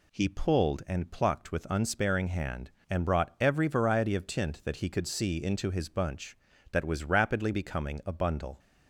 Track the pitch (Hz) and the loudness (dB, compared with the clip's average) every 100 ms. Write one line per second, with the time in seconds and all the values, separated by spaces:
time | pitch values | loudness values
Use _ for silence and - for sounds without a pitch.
0 | _ - 98 - - 147 80 71 - 90 | _ 0 0 2 2 4 4 2 -2 -2
1 | 87 - 107 76 - 85 - 95 113 - | -2 0 0 0 -4 -6 -2 0 0 0
2 | 101 92 90 90 71 62 64 _ _ 92 | 0 0 0 -2 -4 -6 -12 _ _ -2
3 | 85 90 82 _ 135 143 160 135 113 110 | 4 4 2 _ 0 2 0 2 4 2
4 | 107 98 90 - 85 71 - - 87 - | 2 0 -2 -4 -4 -4 -6 -4 -2 -2
5 | 85 - 104 80 90 98 98 92 76 - | -4 -2 -2 0 -2 -2 -2 -2 -4 -2
6 | 85 67 - - _ _ - 87 78 78 | -4 -4 -14 -18 _ _ -2 -2 0 -4
7 | 76 95 110 113 110 98 90 82 71 73 | 2 2 4 0 -2 -2 -4 -4 -4 -6
8 | - 85 87 76 69 67 _ _ | -8 -2 -2 -2 -6 -14 _ _